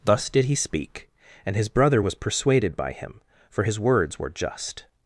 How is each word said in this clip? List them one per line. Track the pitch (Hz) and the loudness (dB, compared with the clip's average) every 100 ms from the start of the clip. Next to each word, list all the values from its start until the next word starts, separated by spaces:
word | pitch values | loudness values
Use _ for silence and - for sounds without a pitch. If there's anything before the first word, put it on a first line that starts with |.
Thus | - 104 - | 2 2 2
did | 135 131 | 0 2
he | |
speak, | 143 - 78 71 - - _ - - | -2 -2 -4 -6 -14 -20 _ -20 -10
and | - 98 | -4 -2
his | 107 | 0
brother | 123 143 127 | 2 4 4
was | 98 | 2
persuaded | - 104 - 139 131 101 71 | -2 -6 -2 2 4 2 -2
by | 67 | -8
him, | - - - _ _ _ | -8 -14 -16 _ _ _
for | - | -2
his | 104 107 | -2 0
words | 113 123 76 - | 0 2 0 -4
were | 67 | -10
just. | - 90 - - - - _ | -6 -8 -6 -12 -14 -20 _